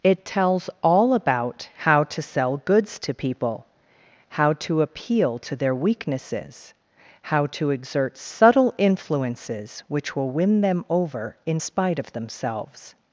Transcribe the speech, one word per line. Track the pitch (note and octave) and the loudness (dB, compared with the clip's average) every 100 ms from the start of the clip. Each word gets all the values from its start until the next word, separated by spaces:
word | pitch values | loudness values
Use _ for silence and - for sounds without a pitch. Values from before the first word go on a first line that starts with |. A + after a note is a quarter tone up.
It | F#3+ F#3 | 2 0
tells | - G3+ F#3 F#3 - - | -2 0 2 0 -4 -2
all | E3 F3+ A#3+ | 2 4 4
about | B3 - B2+ A#2+ - - - | 2 0 0 -2 -8 -18 -4
how | D#3+ D3 | 2 2
to | D3 - | 2 -6
sell | - D3 B2+ C#3+ | -6 -2 -2 -2
goods | - G#3 G#3+ - | 2 2 2 -10
to | - | -8
people, | C3 C3+ B2+ A#2+ A2 - _ _ _ _ _ _ | -4 -6 -2 -4 -4 -14 _ _ _ _ _ _
how | - D3+ | 0 0
to | D#3 - D#3+ | 0 -2 0
appeal | D3+ - - A#3 D3 A#2+ | 0 -4 -2 0 0 -2
to | - C3 | -8 -4
their | C3+ | -2
weaknesses, | C3 F3+ A3+ - C3 - A2 - - - _ _ _ - _ | 0 0 0 -4 -6 -6 -8 -8 -20 -20 _ _ _ -20 _
how | - D3+ D3 | -2 0 0
to | - D3 | -2 -2
exert | C3+ B2+ C#3+ C3+ - | -2 -4 -2 -2 -6
subtle | - - A3 B3+ B3+ - | -18 6 6 8 2 2
influences | G3 F#3+ - D3 B2+ A#2+ - A2 G#2 - _ | 2 2 0 -2 -2 -6 -8 -10 -10 -16 _
which | D3 - | -6 -4
will | D3 C3+ | -4 -4
win | C#3 F#3+ G#3+ | 0 2 2
them | G3+ F3+ - | 2 0 0
over | F3 E3+ C3 A2 - - | 0 0 -6 -10 -8 -4
in | D#3+ | -4
spite | - - F#3 D#3 | -4 -2 -2 -2
of | B2+ | -6
themselves. | A#2 A2+ - B2 A2 - - - _ _ | -10 -10 -6 -6 -6 -10 -16 -20 _ _